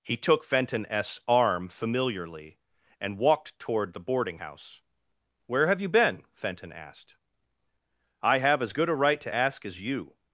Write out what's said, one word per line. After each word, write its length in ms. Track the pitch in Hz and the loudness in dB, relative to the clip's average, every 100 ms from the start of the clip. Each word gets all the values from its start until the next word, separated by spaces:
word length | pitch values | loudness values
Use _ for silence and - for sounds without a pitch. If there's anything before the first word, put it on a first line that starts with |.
He 140 | - 120 | -4 -2
took 260 | - 156 | 4 2
Fenton 440 | - 131 131 113 104 | 4 0 0 -4 -2
s 300 | 107 - - - | -4 -4 -8 2
arm 420 | 123 113 90 90 | 4 4 2 -4
familiarly 880 | - 113 123 131 95 85 80 78 _ _ _ _ _ | -6 -4 -2 -2 -4 -10 -12 -16 _ _ _ _ _
and 200 | 101 101 | -8 2
walked 380 | 131 151 - _ | 4 2 0 _
toward 340 | - 110 101 | -4 -2 -2
the 60 | 87 | -6
boarding 400 | 87 131 101 82 | -2 0 -2 -6
house. 440 | 80 71 - - _ _ _ _ _ _ - | -14 -14 -20 -20 _ _ _ _ _ _ -4
"Where 200 | 127 156 | 0 2
have 140 | 190 | 2
you 80 | 196 | 2
been?" 340 | 202 202 92 _ | 4 4 0 _
Fenton 380 | _ 104 87 85 | _ -8 -6 -14
asked. 460 | 80 76 - - _ _ _ _ _ _ _ _ _ _ _ | -14 -16 -18 -20 _ _ _ _ _ _ _ _ _ _ _
"I 160 | 107 131 | 2 4
have 240 | 135 147 | 4 2
as 100 | 117 | 0
good 200 | - 165 | 0 0
a 40 | |
right 240 | 147 143 151 | 2 2 2
to 140 | - | -4
ask 320 | 117 135 - | -2 -2 -2
as 160 | 104 90 | -12 -10
you." 360 | 104 135 73 _ _ | -6 -6 -8 _ _